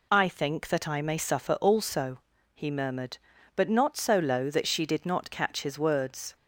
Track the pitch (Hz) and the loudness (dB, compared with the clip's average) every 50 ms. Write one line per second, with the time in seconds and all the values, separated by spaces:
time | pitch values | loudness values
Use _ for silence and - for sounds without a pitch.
0 | _ _ 202 202 190 180 - - 156 143 156 156 - - 180 165 - 160 151 143 | _ _ 4 4 4 2 0 -2 -2 -2 -2 -4 -2 -2 -2 -2 0 -2 -4 -2
1 | 151 156 156 160 - - 156 131 - - 156 - - 196 214 220 202 - - 160 | -2 -2 -2 -2 0 0 -2 -2 0 -2 -2 2 4 4 4 4 0 -2 -2 -2
2 | 135 131 131 127 _ _ _ _ _ _ _ - - 147 147 139 135 131 127 127 | -4 -4 -8 -12 _ _ _ _ _ _ _ -8 -6 -4 -2 -2 -4 -4 -4 -6
3 | 127 127 - - _ _ _ - - _ _ - 190 - 220 233 269 302 - - | -8 -8 -10 -16 _ _ _ -20 -20 _ _ 0 0 2 4 4 2 2 0 -4
4 | - - 214 190 160 135 127 127 131 143 147 - - - - - 160 143 160 151 | 0 2 2 4 4 2 0 0 0 0 -2 -2 0 0 -2 -2 0 0 -2 -2
5 | - 175 180 - - - - - 156 - - - - 143 135 143 151 160 151 139 | 0 -2 -4 -4 -4 -8 -4 -4 -4 -4 -4 -6 -6 -6 -4 0 0 2 2 2
6 | 131 131 - - - - - _ _ | 0 -4 -8 -12 -14 -14 -16 _ _